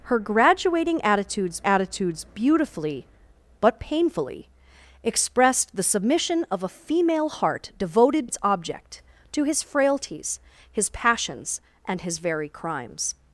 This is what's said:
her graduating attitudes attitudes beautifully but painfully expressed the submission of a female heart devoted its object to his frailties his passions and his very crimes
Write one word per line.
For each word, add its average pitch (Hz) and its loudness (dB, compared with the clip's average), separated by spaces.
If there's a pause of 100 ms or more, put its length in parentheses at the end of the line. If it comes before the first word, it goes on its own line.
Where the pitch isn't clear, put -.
her 240 0
graduating 330 2
attitudes 196 0
attitudes 190 0
beautifully 208 0 (560)
but - 4
painfully 302 -4 (540)
expressed - 2
the 190 -2
submission 311 0
of 185 -4
a 185 -6
female 320 0
heart - -4
devoted 233 2
its 240 -8
object 165 -4 (300)
to 302 0
his 294 -2
frailties - -2 (320)
his 208 -2
passions 165 -2 (240)
and 185 -4
his 170 -6
very 160 -4
crimes 151 -8 (180)